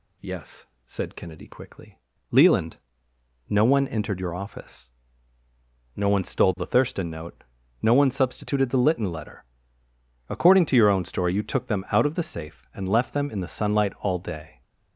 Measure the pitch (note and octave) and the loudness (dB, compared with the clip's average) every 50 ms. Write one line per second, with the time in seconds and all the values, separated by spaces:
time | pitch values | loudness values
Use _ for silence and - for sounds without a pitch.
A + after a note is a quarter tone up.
0 | _ _ _ _ - F2 F2+ E2+ - - - - - _ _ _ _ _ - - | _ _ _ _ -8 -8 -8 -8 -8 -14 -20 -20 -20 _ _ _ _ _ -6 -6
1 | G2 E2+ - - - E2+ D#2+ - - - - - F#2+ - - - G2+ G#2+ _ _ | -6 -6 -6 -12 -12 -12 -12 -12 -14 -16 -14 -14 -14 -14 -14 -20 -20 -20 _ _
2 | _ _ _ _ _ _ A#2 B2+ D#3+ F3+ C#3 F#2+ D#2+ - - _ _ _ _ _ | _ _ _ _ _ _ 4 6 6 6 4 2 0 -4 -10 _ _ _ _ _
3 | _ _ _ _ _ _ _ _ _ _ G#2 G2+ G#2+ B2 C#3 C#3 C#3 - - G#2+ | _ _ _ _ _ _ _ _ _ _ 2 2 4 4 2 2 0 -2 -2 -4
4 | G#2 - G2 F2+ F#2 F2 E2+ F2+ G2 G2+ - - - - - - - _ _ _ | -2 -2 -4 -4 -4 -6 -4 -6 -8 -8 -10 -14 -16 -16 -20 -20 -20 _ _ _
5 | _ _ _ _ _ _ _ _ _ _ _ _ _ _ _ _ _ _ _ G2+ | _ _ _ _ _ _ _ _ _ _ _ _ _ _ _ _ _ _ _ -2
6 | G2+ G2+ G2+ G2 F2+ - - - G#2 F#2+ F2+ - F2+ - - B2+ C3 - - - | 0 2 2 2 0 -2 2 2 2 2 2 0 -4 0 2 0 0 0 -4 -6
7 | F2+ E2 D#2+ D#2+ E2 F2 - _ - _ _ _ _ _ _ _ - A2 A#2+ C3+ | -6 -6 -6 -8 -10 -10 -12 _ -20 _ _ _ _ _ _ _ 0 2 4 4
8 | C#3+ C3+ - - C3+ B2+ - - - - C#3+ C3 C3+ B2 C3+ C3 B2 C#3+ D#3+ - | 4 2 2 2 0 0 0 -10 -6 -4 0 0 0 0 0 2 2 2 0 0
9 | A2 F#2 E2+ D#2 D2+ - - - _ _ _ _ _ _ _ _ _ _ _ _ | -4 -4 -4 -6 -10 -12 -16 -18 _ _ _ _ _ _ _ _ _ _ _ _
10 | _ _ _ _ _ - G#2 - - F3+ F#3+ F#3+ E3 - - A#2+ G#2+ G#2 G2+ F#2+ | _ _ _ _ _ -10 -8 2 4 4 6 6 4 4 4 4 6 6 4 2
11 | F2 - - F#2+ F2+ F2+ F#2 G2+ G#2+ - - B2 - - A2 F#2+ F#2+ - G#2+ G#2+ | -2 -2 -2 -2 0 0 0 -2 -4 -2 -4 -4 -2 -2 -4 -4 -2 0 0 2
12 | B2 D3 D#3+ - E3 - - F2 D#2 D2+ - - _ _ - G#2 F#2+ F#2 G2+ A#2 | 2 2 -2 -4 -6 -4 -6 -8 -8 -10 -14 -20 _ _ -8 -6 -2 2 2 2
13 | C3 - - C#3+ C#3+ C#3+ A2+ G2 F2+ E2+ - - A2 G#2 G#2 G#2+ G#2 G2+ - - | 2 0 -4 -4 -4 -2 -4 -6 -6 -6 -4 -4 -2 0 2 2 0 0 -4 -4
14 | - G2+ F#2 F2 - F2 D#2+ D2+ D#2 - - _ _ _ _ _ _ _ _ | -2 -2 -2 -2 -4 -6 -8 -8 -10 -16 -20 _ _ _ _ _ _ _ _